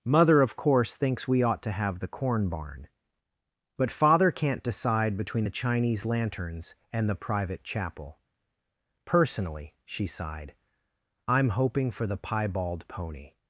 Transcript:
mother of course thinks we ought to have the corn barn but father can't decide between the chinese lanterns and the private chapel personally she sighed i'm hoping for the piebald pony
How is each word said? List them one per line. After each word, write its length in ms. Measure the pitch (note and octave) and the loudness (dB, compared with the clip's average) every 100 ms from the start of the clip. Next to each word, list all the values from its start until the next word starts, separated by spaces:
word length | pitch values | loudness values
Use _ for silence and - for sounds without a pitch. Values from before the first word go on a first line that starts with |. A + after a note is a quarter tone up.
mother 380 | A#2+ D3+ E3 D3+ | 4 6 8 8
of 140 | C3 | 6
course 400 | - D3+ C3 A2+ | 2 4 4 2
thinks 320 | - C3+ B2+ - | -2 -2 -2 0
we 160 | B2+ | 2
ought 180 | A#2+ G2 | 2 0
to 100 | A2 | -2
have 280 | G2 G#2 F#2 | -2 -2 -2
the 80 | - | -8
corn 420 | - C3 A2+ F#2+ | -4 -2 0 0
barn 380 | E2 D2 C#2 C#2 _ _ _ _ _ _ _ _ - | -2 -8 -12 -18 _ _ _ _ _ _ _ _ -4
but 140 | B2+ | -4
father 400 | - D3+ E3 F#3 | 2 4 6 4
can't 320 | - D3+ B2+ | 2 -2 -2
decide 540 | A#2+ - B2 A2 A2 G2 | -4 -2 0 2 0 -2
between 280 | G#2 A2+ | -2 -2
the 80 | G#2+ | -2
chinese 560 | - B2 A#2+ A#2+ G#2+ A2+ | -2 -2 0 0 0 -2
lanterns 720 | A#2 A2+ - E2+ E2 - - _ | -2 -2 -4 -8 -8 -12 -18 _
and 180 | A2+ G#2+ | -2 0
the 60 | F#2+ | -2
private 480 | - G#2 F#2 F#2 | -2 -2 -2 -6
chapel 540 | - A2 F2 - C#2+ - _ _ _ _ _ _ _ _ - | -6 -6 -6 -8 -14 -16 _ _ _ _ _ _ _ _ 0
personally 680 | F3 D#3 - F2+ D2+ D2 _ - | 2 4 0 -4 -6 -12 _ -14
she 200 | - G2+ | -6 -6
sighed 480 | - D#2+ D#2 D2 _ _ _ _ _ _ _ - | -4 -8 -8 -12 _ _ _ _ _ _ _ 0
i'm 200 | B2+ C3 | 2 2
hoping 420 | G2+ C3 C#3 C3 | 0 0 0 -2
for 140 | - G#2 | -2 -4
the 100 | G2 | -4
piebald 680 | - A2 G#2+ F#2 F2+ F2 - | -4 -2 -2 -2 -4 -6 -8
pony 460 | - E2 D2 C#2+ _ | -10 -8 -10 -16 _